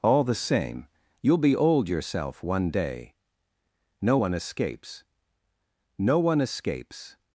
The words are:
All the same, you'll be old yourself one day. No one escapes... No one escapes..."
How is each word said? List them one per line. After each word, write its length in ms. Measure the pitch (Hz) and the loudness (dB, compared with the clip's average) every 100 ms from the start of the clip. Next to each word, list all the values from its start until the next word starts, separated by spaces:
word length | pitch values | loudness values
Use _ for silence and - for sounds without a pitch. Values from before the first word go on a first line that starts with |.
All 200 | 110 139 | 6 4
the 120 | 123 | 2
same, 520 | 117 - 127 64 60 - _ _ _ | -2 0 0 0 -8 -14 _ _ _
you'll 240 | 120 170 | 2 4
be 100 | 147 | 4
old 360 | 131 156 151 90 | 4 2 2 0
yourself 520 | 82 - 95 71 - | -4 -2 -4 -6 -6
one 280 | 87 95 90 | -4 0 0
day. 460 | 98 76 60 58 _ _ _ _ _ _ _ _ _ | 0 -4 -6 -14 _ _ _ _ _ _ _ _ _
No 160 | 101 | 0
one 200 | 135 95 | 2 0
escapes... 720 | 87 - - 98 60 - - _ _ _ _ _ _ _ _ _ - | -2 -6 -6 -6 -6 -16 -20 _ _ _ _ _ _ _ _ _ -2
No 220 | 101 156 | 2 2
one 220 | 170 156 | 2 2
escapes..." 760 | 131 - - 65 - - - - _ | 0 -4 -4 -6 -10 -18 -20 -20 _